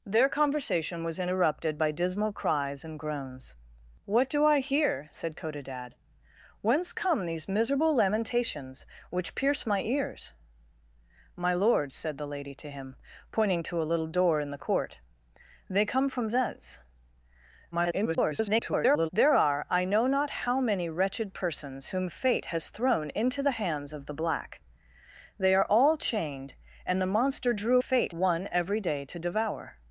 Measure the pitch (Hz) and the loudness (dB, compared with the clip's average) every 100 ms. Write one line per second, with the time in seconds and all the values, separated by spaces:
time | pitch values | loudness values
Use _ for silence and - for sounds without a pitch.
0 | - 220 269 277 294 285 - 175 151 170 | 2 2 2 2 2 2 0 0 -2 -4
1 | 165 160 180 185 170 156 160 151 156 151 | -4 -2 -2 2 2 2 -4 0 -2 0
2 | 180 185 214 202 185 151 139 143 - 156 | -2 0 -2 0 0 0 0 -4 -8 -6
3 | 156 147 131 131 - - - - - - | -4 -4 -4 -8 -10 -10 -20 -20 -20 -18
4 | - 220 269 294 302 294 - 277 285 135 | 0 0 2 2 4 2 2 0 0 -2
5 | 151 - 165 156 160 147 135 127 123 - | -6 -6 -4 -4 -6 -6 -8 -8 -10 -14
6 | _ _ - - - - 208 294 349 - | _ _ -20 -20 -20 -4 0 2 0 -2
7 | 381 262 175 165 - 196 226 269 320 285 | 0 2 0 -2 0 0 2 2 4 4
8 | 196 214 226 240 240 147 131 135 - - | 4 2 0 0 0 -4 -8 -10 -12 -20
9 | - 180 175 - 277 285 226 202 185 277 | -6 -4 -4 -2 0 0 0 -2 0 -2
10 | 165 - - - - - - _ _ - | -2 -6 -14 -16 -20 -20 -20 _ _ -20
11 | _ - - - 175 180 208 208 143 - | _ -20 -20 -4 0 2 4 4 0 -2
12 | 160 143 147 143 139 139 147 139 135 - | -4 -4 -6 -6 -8 -10 -10 -8 -10 -12
13 | - - - - 214 175 165 170 156 165 | -20 -20 -6 0 2 2 0 -2 2 0
14 | 160 170 180 151 143 143 - 185 135 - | 2 2 4 2 0 -6 0 0 0 -10
15 | - _ _ - - - - 190 214 262 | -20 _ _ -20 -20 -20 -4 0 2 0
16 | 269 254 220 240 208 - - - - _ | 0 -2 0 0 -2 -4 -8 -8 -14 _
17 | _ _ _ _ - - - 170 175 175 | _ _ _ _ -20 -20 -6 0 0 0
18 | 208 165 185 143 208 220 - 175 240 285 | 0 2 2 2 0 0 2 2 4 4
19 | 165 185 277 247 151 143 - 180 185 208 | 2 4 4 6 4 0 0 -2 2 2
20 | 254 277 294 - - 254 247 196 170 160 | 2 0 -2 -4 -2 0 0 0 -2 0
21 | 190 - 208 - 175 - 139 135 - 185 | -2 0 -6 -2 -2 -2 -6 -8 -4 -2
22 | 180 - 262 202 - 165 - - 254 185 | -4 -2 0 0 -2 -2 -2 0 0 0
23 | 151 - 247 277 277 262 190 147 143 147 | -2 -2 -2 0 -2 0 -2 -2 -4 -8
24 | 139 143 165 139 - - - - _ - | -8 -4 0 -2 -4 -18 -20 -20 _ -20
25 | - - - - 185 190 - 214 277 311 | -20 -20 -20 -2 2 4 4 4 4 4
26 | - 220 156 139 135 - - - - 185 | 0 0 -2 -4 -10 -14 -20 -10 -2 0
27 | 185 208 269 269 247 214 214 247 - 254 | 2 2 2 2 0 0 4 2 4 0
28 | 185 170 185 165 190 180 175 214 190 143 | 0 0 0 0 0 -2 0 -2 0 -2
29 | 139 175 175 202 220 135 110 - - | -4 -4 -2 -2 -2 -4 -10 -16 -20